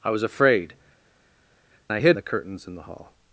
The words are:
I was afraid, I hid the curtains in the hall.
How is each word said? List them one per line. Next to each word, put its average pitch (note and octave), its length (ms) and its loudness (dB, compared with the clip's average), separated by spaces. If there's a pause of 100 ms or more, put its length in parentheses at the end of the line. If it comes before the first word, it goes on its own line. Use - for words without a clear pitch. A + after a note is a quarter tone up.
I A2 60 -2
was A2 140 -2
afraid, A2 500 2 (1200)
I G#2+ 80 -4
hid D#3 180 6
the G2+ 60 -6
curtains F#2+ 460 -8
in F2+ 80 -14
the E2+ 80 -16
hall. - 300 -20 (200)